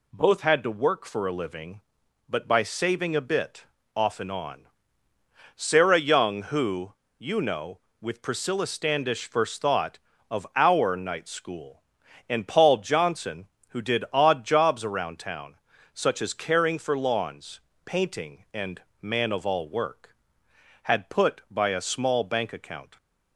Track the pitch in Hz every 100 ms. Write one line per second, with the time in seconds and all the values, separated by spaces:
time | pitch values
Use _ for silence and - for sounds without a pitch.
0 | _ - 175 190 160 147 117 104 143 185
1 | - 110 95 90 82 82 82 101 _ _
2 | _ _ _ 120 - 117 107 - 175 180
3 | 170 151 131 151 76 - _ _ _ 110
4 | 107 - 95 95 76 67 _ _ _ _
5 | _ _ _ _ - _ - 156 185 175
6 | 143 147 110 101 101 147 117 92 95 _
7 | _ _ 127 214 123 80 80 92 _ _
8 | 110 110 - 120 - 196 170 - 156 147
9 | 127 117 - 117 110 - 147 123 82 -
10 | _ _ _ 110 - 131 160 175 104 90
11 | 92 85 - - - 85 69 - _ _
12 | _ - - 120 101 160 156 123 98 151
13 | 175 160 - 80 92 _ _ 123 110 117
14 | 104 135 156 147 110 151 160 123 110 98
15 | 85 82 98 82 71 _ _ _ _ -
16 | 139 - 107 - - 165 160 160 - 139
17 | 131 110 82 71 - - _ _ - 180
18 | 190 - 78 71 _ 110 95 87 _ _
19 | 104 117 117 98 98 92 78 101 98 -
20 | - _ _ _ _ _ _ _ - 113
21 | - - 185 - _ 101 104 92 - -
22 | 127 123 95 113 113 90 - 78 69 -
23 | _ _ _